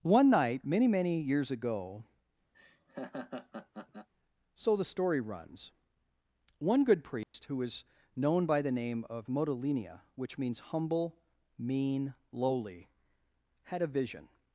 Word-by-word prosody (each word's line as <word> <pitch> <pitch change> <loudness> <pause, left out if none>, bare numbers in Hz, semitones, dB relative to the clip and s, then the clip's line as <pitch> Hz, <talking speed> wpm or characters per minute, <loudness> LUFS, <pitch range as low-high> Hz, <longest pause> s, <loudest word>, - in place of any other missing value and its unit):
One 240 +11 +8
night 120 - +4
many, 195 - +5
many 180 -6 +3
years 140 -1 +1
ago, 110 -4 -4 2.5
so 220 - +2
the 195 - 0
story 180 -6 +1
runs, 105 -8 -11 0.9
one 235 - +4
good 205 - +6
priest, 115 -5 -7
who 140 -2 -5
was 125 -3 -4 0.3
known 155 +7 +3
by 150 -2 +3
the 140 -2 -1
name 120 -2 -2
of 115 -1 -9
Motolinia, 130 - -2
which 130 0 -8
means 125 -4 -4
humble, 165 +1 -1 0.4
mean, 135 +2 -1 0.2
lowly, 120 -8 -2 0.8
had 180 -1 -5
a 170 - +2
vision. 135 -6 -4
135 Hz, 120 wpm, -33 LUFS, 120-165 Hz, 2.5 s, One